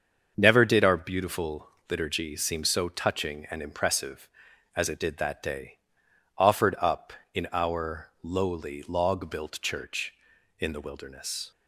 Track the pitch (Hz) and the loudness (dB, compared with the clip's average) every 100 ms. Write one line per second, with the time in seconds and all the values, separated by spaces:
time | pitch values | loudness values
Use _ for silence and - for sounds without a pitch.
0 | _ _ _ - 104 117 113 110 101 87 | _ _ _ 6 8 8 8 8 6 4
1 | 82 92 92 - 80 76 - _ - 85 | 0 -6 -4 -4 -6 -6 -14 _ -8 -4
2 | 78 - 80 76 - 80 78 101 87 - | -4 -4 -6 -4 -4 -2 0 0 -2 0
3 | 107 - 78 73 - 80 76 - 90 - | -2 0 -6 -8 -10 -10 -10 -2 -2 -2
4 | 71 67 - _ - _ _ 87 82 76 | -6 -12 -20 _ -20 _ _ -4 -4 -2
5 | 87 73 73 73 80 67 64 _ _ _ | -6 -4 -6 -4 -8 -8 -12 _ _ _
6 | _ _ _ - 95 104 104 90 87 78 | _ _ _ 4 4 6 2 2 0 0
7 | - - _ 95 87 87 85 85 82 80 | -6 -20 _ -8 -4 -2 0 0 -4 -6
8 | - _ 82 92 95 85 76 71 71 87 | -12 _ -4 -2 0 -2 -8 -10 -4 0
9 | 90 92 87 80 78 - - 73 65 - | 2 0 -4 -8 -8 -8 -6 -6 -8 -8
10 | - _ _ _ _ _ 80 76 69 69 | -10 _ _ _ _ _ -6 -4 -10 -12
11 | 67 65 - - - _ | -14 -12 -10 -10 -12 _